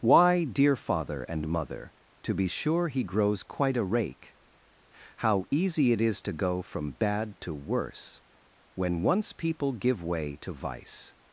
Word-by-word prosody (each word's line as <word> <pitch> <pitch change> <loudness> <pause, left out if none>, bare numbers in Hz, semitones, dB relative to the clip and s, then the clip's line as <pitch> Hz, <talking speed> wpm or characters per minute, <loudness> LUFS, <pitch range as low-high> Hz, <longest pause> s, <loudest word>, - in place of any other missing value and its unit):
Why, 175 +8 +7
dear 140 0 +4
father - - -2
and 80 -1 -3
mother, 80 -3 -4 0.3
to - - -1
be 95 0 +1
sure 165 - +1
he 135 -4 -1
grows 100 +1 +1
quite 135 -2 0
a 120 - +2
rake! 100 - -2 0.8
How 100 -4 +2
easy 155 -4 +3
it 115 - +2
is 110 -4 +2
to - - -4
go 90 -1 -1
from 75 -5 -6
bad 105 -1 -1
to 85 - -5
worse, 70 -1 -5 0.5
when 90 -2 -1
once 210 +3 +2
people 160 -4 -1
give 120 -2 0
way 80 -4 -3
to 90 - -8
vice! 70 - -9
105 Hz, 160 wpm, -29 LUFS, 90-140 Hz, 0.8 s, Why